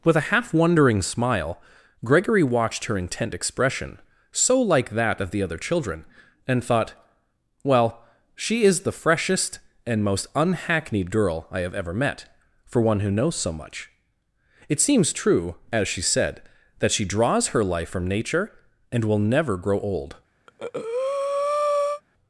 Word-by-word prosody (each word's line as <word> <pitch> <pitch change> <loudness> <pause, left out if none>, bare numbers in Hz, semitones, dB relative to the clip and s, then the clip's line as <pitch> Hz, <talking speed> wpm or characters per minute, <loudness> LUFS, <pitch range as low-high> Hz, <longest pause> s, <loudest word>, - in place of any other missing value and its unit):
With 165 -1 +5
a 160 +3 +1
half 235 +1 +2
wondering 155 - +5
smile 120 +4 -2 0.4
Gregory 180 - +4
watched 120 -6 0
her 105 - -2
intent 90 -1 -5
expression, - - -2 0.3
so 255 +1 +5
like 170 - +3
that 110 -3 -1
of 100 - -4
the 100 +3 -2
other 85 -3 -6
children, 110 - -3 0.4
and 125 -2 +1
thought, 115 -3 0 0.7
"Well, 115 -4 +2 0.3
she 220 +1 -1
is 190 -3 +6
the - - -4
freshest 185 +3 +1 0.3
and 110 -3 -1
most 100 -1 -1
unhackneyed 155 - 0
girl 100 -7 -1
I 95 - -4
have 90 +1 -5
ever 90 -4 -6
met - - -3 0.3
for 120 - 0
one 110 -3 +2
who 100 +1 -1
knows 165 +5 +1
so 90 - -2
much. 75 -2 -12 0.8
It 150 -1 -1
seems 240 - +5
true, 85 0 0 0.2
as - - +1
she - - -3
said, - - +1 0.4
that - - +1
she 105 - +2
draws 120 - +2
her 110 - +1
life 85 -2 -3
from 90 -2 -5
nature 115 - -2 0.4
and 120 -2 -1
will 105 -1 +2
never 110 - +1
grow 100 +2 -1
old. 100 - -6
115 Hz, 150 wpm, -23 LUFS, 100-165 Hz, 0.8 s, is